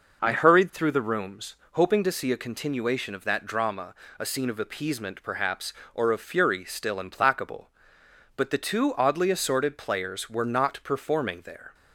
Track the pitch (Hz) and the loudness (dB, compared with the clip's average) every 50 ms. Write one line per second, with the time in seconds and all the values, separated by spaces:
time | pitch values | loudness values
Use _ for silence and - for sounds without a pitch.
0 | _ _ _ _ 113 113 113 - - 160 170 180 196 180 - - 165 151 135 139 | _ _ _ _ 0 0 0 6 8 8 8 8 6 4 -2 -2 -2 2 2 2
1 | 110 110 113 107 95 95 98 104 - - - _ _ _ - - 175 175 214 208 | 0 0 -2 -2 -2 -6 -10 -14 -16 -16 -18 _ _ _ 2 2 4 4 4 2
2 | 190 185 175 - - 127 123 - - 123 113 - - 147 143 123 113 117 131 127 | 2 0 -2 -2 -2 -2 -2 -2 -4 -10 -10 -6 -4 -4 -2 0 0 0 0 -2
3 | - - 101 95 - 104 101 107 - 101 107 113 113 110 101 95 90 92 - - | -4 -8 -10 -6 -2 -2 -2 -2 -2 -4 -2 0 0 0 -2 -4 -10 -12 -14 -20
4 | - - - - 113 - - 135 131 123 110 107 104 - - - 147 156 147 117 | -20 -20 -10 -8 -6 -4 -4 -2 -2 -2 -2 -2 -6 -6 -6 -6 -4 -4 -4 -4
5 | 104 95 92 - _ - 95 90 101 92 90 - - - - - - - _ - | -6 -8 -10 -8 _ -8 -4 -2 -2 -2 -2 -4 -8 -12 -12 -12 -20 -10 _ 0
6 | 117 117 113 104 - - - 175 180 127 98 92 90 - - - - 110 101 95 | 2 2 2 0 -4 -2 2 2 4 4 2 0 -4 -10 -10 -4 -4 -4 -4 -4
7 | 92 92 - - - 131 127 - 98 - - - - _ _ _ - - - - | -6 -8 -2 2 4 4 4 2 -6 -8 -8 -12 -14 _ _ _ -20 -20 -20 -20
8 | - - - - - _ _ - 135 - - 139 - - 202 220 269 294 - - | -20 -20 -20 -20 -20 _ _ -2 -2 0 0 -4 -2 -2 0 0 0 0 2 4
9 | 127 139 147 170 180 190 185 175 - - 135 131 139 147 135 - - - 104 95 | 2 2 4 2 0 0 0 0 0 0 2 2 0 0 -4 -6 -4 -2 -2 -2
10 | 92 92 92 95 - - 110 113 117 120 120 127 135 139 - - _ - 139 131 | -2 -6 -8 -10 -10 -4 -2 -2 -2 0 2 2 2 2 0 -6 _ -4 -4 -4
11 | - - 151 156 135 101 87 87 - 92 82 - - - - _ _ _ | 0 0 0 0 0 -2 -4 -6 -12 -14 -16 -14 -16 -20 -20 _ _ _